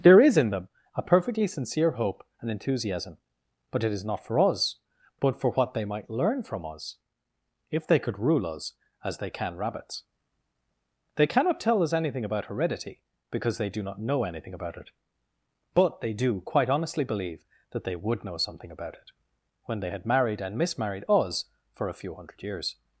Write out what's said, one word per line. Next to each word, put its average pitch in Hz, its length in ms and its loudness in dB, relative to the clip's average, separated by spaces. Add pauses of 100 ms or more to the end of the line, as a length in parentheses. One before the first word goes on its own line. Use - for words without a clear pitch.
There 185 200 12
is 277 140 6
in 127 140 4
them 95 180 -2 (280)
a 127 80 -2
perfectly 214 420 2
sincere 156 460 0
hope 110 340 -2 (140)
and 117 100 -4
enthusiasm; 104 680 -2 (520)
but - 140 0
it 110 80 0
is 101 120 -4
not 107 220 -4
for 113 140 0
us, 175 380 0 (420)
but 135 200 2
for 123 120 2
what 123 240 0
they 110 100 0
might 104 240 -6
learn 175 320 0
from 92 240 -8
us, 78 320 -12 (720)
if 160 160 -4
they 160 140 4
could 101 180 -4
rule 113 300 2
us 78 260 -8 (300)
as 95 160 -4
they 101 100 -6
can 90 280 -6
rabbits. - 440 -6 (1160)
They 151 100 4
cannot 320 320 2
tell 220 240 2
us 151 100 0
anything 139 320 -2
about 104 200 -2
heredity, 110 580 -6 (260)
because 117 300 -2
they 104 100 0
do 104 140 -6
not 98 180 -8
know 123 220 -2
anything 90 320 -6
about 85 200 -8
it. - 140 -16 (840)
But 185 260 4
they 113 120 -4
do 107 280 0
quite 131 280 2
honestly 151 340 0
believe 95 420 -4 (240)
that 113 140 -4
they 92 120 -4
would 104 280 -4
know 90 140 -6
something 98 340 -8
about 80 240 -8
it, - 160 -20 (540)
when 107 160 -4
they 90 100 -4
had 92 160 -8
married 117 340 2
and 98 160 -6
mismarried 107 500 -4
us 123 380 2 (300)
for 104 120 -2
a 90 120 -6
few 90 160 -10
hundred - 260 -18
years. 95 360 -8 (240)